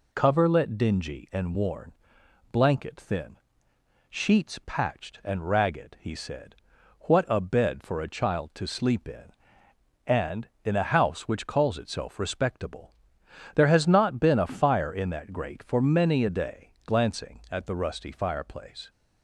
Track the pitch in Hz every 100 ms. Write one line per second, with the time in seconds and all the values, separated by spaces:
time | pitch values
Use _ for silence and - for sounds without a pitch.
0 | _ - 139 147 170 165 139 107 117 98
1 | 73 69 - 95 90 90 101 76 85 -
2 | _ _ _ _ _ 117 135 139 - -
3 | - 95 62 - _ _ _ _ _ _
4 | _ - - 208 165 - - - 104 -
5 | - - - 95 82 104 101 76 - -
6 | - 80 - 65 - _ _ _ _ _
7 | - 170 180 107 92 120 104 69 - 87
8 | 80 - 113 85 78 - 92 - 127 120
9 | - - - _ _ _ _ _ _ _
10 | - 123 80 95 - _ 107 101 87 165
11 | 92 80 - 110 - 143 147 90 - -
12 | 62 - 95 - 127 _ - - - _
13 | _ _ _ - - - 147 165 156 185
14 | 214 127 156 131 90 - 143 117 76 92
15 | 95 78 78 92 67 - - 123 135 160
16 | 170 147 110 90 71 - - _ - 110
17 | 117 - - - - 92 - 90 85 -
18 | 76 - 92 73 - - 65 - - _
19 | _ _